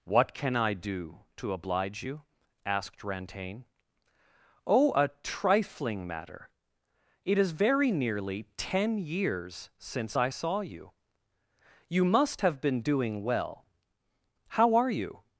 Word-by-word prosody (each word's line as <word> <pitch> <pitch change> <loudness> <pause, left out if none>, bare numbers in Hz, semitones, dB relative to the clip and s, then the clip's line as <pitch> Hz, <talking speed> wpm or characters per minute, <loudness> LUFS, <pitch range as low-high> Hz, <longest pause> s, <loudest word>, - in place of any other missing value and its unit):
"What 120 +6 +4
can 135 -3 -2
I 110 -3 +3
do 90 -3 -7 0.2
to 100 - -4
oblige 95 +2 -3
you?" 140 +3 -7 0.4
asked 100 +1 -3
Rantaine. 95 +3 -8 1.0
"Oh, 280 +2 +6
a 145 0 +4
trifling 155 - +1
matter! 80 -1 -10 0.7
It 200 +2 +2
is 195 -3 +4
very 260 - +4
nearly 105 - -2
ten 210 +4 0
years 150 - -3
since 110 +3 -5
I 125 0 +3
saw 165 +9 -2
you. 175 - -10 1.0
You 180 +1 +3
must 280 +11 +3
have 175 -8 +2
been 130 -4 0
doing 120 -7 0
well. 125 +1 -2 0.8
How 230 +1 +5
are 245 +3 +5
you?" - - -5
125 Hz, 125 wpm, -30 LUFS, -, 1.0 s, Oh